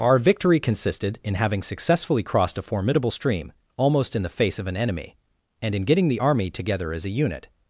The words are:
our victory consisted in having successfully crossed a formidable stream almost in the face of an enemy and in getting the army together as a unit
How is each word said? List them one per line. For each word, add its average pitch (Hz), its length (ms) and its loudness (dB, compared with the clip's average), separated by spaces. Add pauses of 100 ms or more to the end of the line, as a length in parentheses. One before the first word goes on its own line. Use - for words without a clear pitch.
our 123 160 4
victory 175 420 2
consisted 104 640 0
in 101 120 -2
having 98 280 0
successfully 139 600 0
crossed 95 340 0
a 95 40 -6
formidable 117 500 0
stream 90 420 -4 (260)
almost 139 380 0
in 104 60 0
the 87 80 -4
face 110 300 0
of 95 80 -6
an 90 100 -4
enemy 98 380 -4 (440)
and 107 140 -4
in 98 120 -2
getting 170 220 4
the 123 120 0
army 120 320 2
together 90 420 -4
as 82 140 -6
a 98 40 -4
unit 104 380 -4 (220)